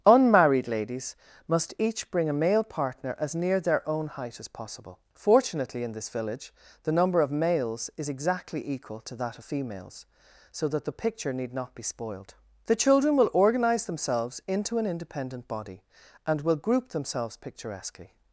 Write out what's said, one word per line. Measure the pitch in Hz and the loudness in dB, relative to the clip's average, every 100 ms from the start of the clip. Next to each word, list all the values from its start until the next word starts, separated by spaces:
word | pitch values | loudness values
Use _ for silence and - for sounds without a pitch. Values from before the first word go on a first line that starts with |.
| 196 | 10
Unmarried | 254 254 208 156 131 120 | 8 8 8 8 4 2
ladies | 110 107 127 - - - - - | -2 -2 -6 -8 -14 -20 -20 -2
must | 165 - - | -2 -2 -2
each | 220 214 - | -2 -2 -4
bring | 180 160 | -2 0
a | |
male | 143 165 214 | 2 2 2
partner | 220 - 135 131 131 - | 0 -4 -4 -4 -8 -4
as | 147 | -4
near | 165 175 190 | -2 0 0
their | 170 156 - | 2 0 0
own | 156 156 | -4 -4
height | - 120 - | -8 -10 -10
as | 117 | -16
possible. | - 110 - 101 - _ | -12 -12 -12 -16 -20 _
Fortunately, | _ - 240 262 160 127 123 | _ 4 4 4 -4 -4 -4
in | 120 | -6
this | 110 - | -8 -6
village | 117 110 123 - _ - - | -4 -4 -6 -12 _ -20 -8
the | - | -2
number | 160 185 175 | 2 2 2
of | 143 | 2
males | 147 165 165 117 117 - - | 2 2 2 0 -4 -8 -8
is | 143 | -8
exactly | 135 156 180 - 156 | -2 -2 -2 -6 -8
equal | 113 135 - 110 | -6 -8 -8 -12
to | - 120 | -12 -6
that | 123 - | -6 -6
of | |
females, | - 143 127 98 95 - - _ _ _ _ | -8 -6 -4 -8 -12 -18 -20 _ _ _ _
so | - 151 | -6 -4
that | 147 | -2
the | 147 - | -6 -4
picture | 226 220 143 | -6 -4 -6
need | 127 127 | -4 -6
not | 127 127 - | -6 -8 -10
be | |
spoiled. | - - 113 95 98 - _ _ - | -12 -8 -8 -8 -14 -20 _ _ -2
The | |
children | 226 269 269 294 285 | 2 4 4 4 4
will | 233 | 4
organise | 175 202 240 233 233 - | 6 4 4 0 0 -4
themselves | 165 - 120 120 - - | -6 -2 -2 -2 -8 -4
into | 190 208 233 | -4 -2 -2
an | 214 | -2
independent | 170 165 151 131 127 - | -4 -8 -8 -8 -8 -8
body | 110 104 95 _ _ - - - | -8 -8 -14 _ _ -20 -10 -4
and | 156 | 0
will | 151 156 | 2 0
group | 214 254 247 | 2 0 0
themselves | 160 135 135 117 - | -6 -4 -4 -6 -8
picturesquely. | - - 117 98 - - 85 _ _ | -16 -12 -10 -10 -12 -16 -20 _ _